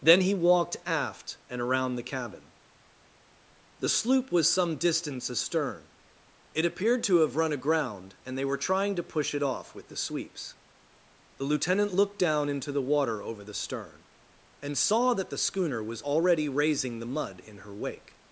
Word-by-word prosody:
Then 165 +5 +9
he 190 +2 +3
walked 175 -2 +3
aft 165 -3 -3
and 125 -2 -5
around 130 +1 0
the 120 - -5
cabin. 125 -5 -7 1.2
The - - -1
sloop 260 +2 +3
was 165 -2 +5
some 175 -3 +2
distance 155 -6 0
astern. 125 - -2 0.7
It 160 +2 +3
appeared 230 +8 +1
to 180 -4 +5
have 155 -4 +2
run 160 -1 +2
aground, 135 - -1
and 130 +1 -6
they 135 - -1
were 140 0 0
trying 195 +4 +1
to 175 - -2
push 150 -3 -2
it 145 0 -1
off 135 -3 -3
with - - -14
the - - -12
sweeps. - - -5 0.8
The - - -5
lieutenant 180 +8 +1
looked 200 +2 +2
down 155 -5 +2
into 140 -1 -3
the 140 0 0
water 135 -6 +1
over 105 -1 -8
the 105 +1 -12
stern, 90 - -6 0.6
and 145 0 -4
saw 230 - +4
that 190 -5 -3
the - - -6
schooner 155 - 0
was 110 +1 -7
already 155 +3 +2
raising 140 -4 0
the 115 - -7
mud 120 -8 -5
in 105 -2 -16
her 100 +1 -14
wake. 100 - -8
150 Hz, 175 wpm, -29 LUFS, 130-175 Hz, 1.2 s, Then